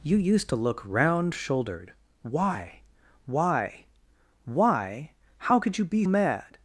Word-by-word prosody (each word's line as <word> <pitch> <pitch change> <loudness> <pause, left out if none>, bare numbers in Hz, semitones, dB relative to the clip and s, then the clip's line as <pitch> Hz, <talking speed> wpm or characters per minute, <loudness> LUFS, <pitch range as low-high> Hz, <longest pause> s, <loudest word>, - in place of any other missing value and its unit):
You 180 +8 +3
used 205 +1 +2
to - - 0
look 120 0 -2
round 165 - +2
shouldered. 110 - -4 0.3
Why? - - -3 0.5
Why? - - -1 0.6
Why? 105 +11 +1 0.3
How 245 +1 +4
could 225 -5 -2
you 215 - +1
be 210 +3 0
mad?" 200 +1 +2
170 Hz, 125 wpm, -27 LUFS, -, 0.6 s, How